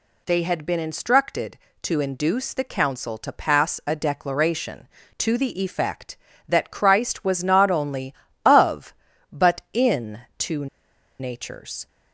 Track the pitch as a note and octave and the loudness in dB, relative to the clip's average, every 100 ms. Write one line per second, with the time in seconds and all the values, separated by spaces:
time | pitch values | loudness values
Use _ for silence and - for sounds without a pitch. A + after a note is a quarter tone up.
0 | _ _ - F3 E3+ E3+ D3+ E3+ D#3+ - | _ _ -2 0 0 -2 -2 -4 -4 -6
1 | - B3+ C4 - G#2+ - _ _ - D#3 | 2 2 2 -8 -8 -10 _ _ -2 -2
2 | C#3 C3 D3+ A#3 - - C4 - D3 C3 | 0 -2 -2 -2 -4 -6 -6 -2 -2 -2
3 | - A2 - - - D3 D#3 - - D3+ | -8 -8 -10 -8 0 2 2 -2 -4 -2
4 | D3+ C#3+ C#3+ C3+ D#3+ D#3+ - C#2 - _ | -2 -2 -4 0 0 -2 -8 -12 -18 _
5 | _ - - A#3 B3+ F3+ F#3+ - A#2 E2 | _ -6 -2 0 -2 -4 -6 -2 -4 -4
6 | - - _ _ - - - - G3+ G3 | -14 -20 _ _ 0 0 0 0 4 4
7 | A#3+ - F#3+ F3 F#3 F#3+ G3 E3+ D3 C#3 | 0 -4 -2 -2 4 4 4 2 0 -4
8 | C3 - _ _ - C#4 B2 D#2 - _ | -8 -14 _ _ 6 6 6 0 -10 _
9 | _ _ _ C#3+ F3+ F3 _ A3+ B3+ C#3+ | _ _ _ 2 2 2 _ 0 2 2
10 | A2 G#2+ - _ - D3+ C#3 _ _ _ | -4 -10 -16 _ -6 -4 -6 _ _ _
11 | _ - C3 A#2+ - - - - - _ | _ -10 -8 -8 -12 -12 -12 -12 -14 _
12 | _ | _